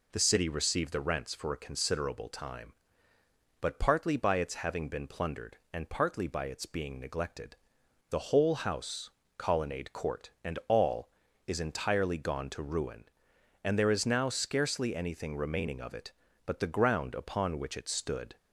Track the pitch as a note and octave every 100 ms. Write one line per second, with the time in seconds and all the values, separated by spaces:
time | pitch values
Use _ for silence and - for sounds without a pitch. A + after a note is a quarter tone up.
0 | _ G#2 - G2+ E2+ D2+ - F2+ D#2 D#2
1 | C#2+ D#2+ A#1+ - D#2 C#2+ - - - D#2+
2 | C#2 A#1 A1+ - C2+ B1 A#1 _ _ _
3 | _ _ _ _ _ _ - - - D#3+
4 | E3 C#3+ G#2 F#2+ F2 - E2+ E2+ D2+ D2
5 | C#2+ - E2+ C2 A1+ - _ E2+ D#2+ -
6 | D#3+ - E2+ D2 C#2 C2 - E2+ C#2+ B1+
7 | C2 E2 E2+ - A#1+ - _ _ _ _
8 | _ F2 - C#3 D#3 D#3 - D2 - -
9 | - _ _ - - E2 D2 C2+ C#2 -
10 | D2+ B1 - _ E2+ D#2+ - A2+ D#2+ A#1
11 | - _ _ _ - E2+ D#2+ - - G2+
12 | F#2 E2+ D#2 C#2 C#2 - D2 E2 C2 A1+
13 | - _ _ _ _ _ G2 G2+ G#2+ G2+
14 | A#2 A#2+ C3 - - C3+ C#3+ - A#2+ E2
15 | F2 D#2+ D#2+ D2 D2 E2 D2+ C2 B1 A#1
16 | - _ _ _ - - F#2 F#2+ A#2+ G2+
17 | C2 - - G2+ F#2 D2+ C2+ C2+ - -
18 | - C2 A#1 - _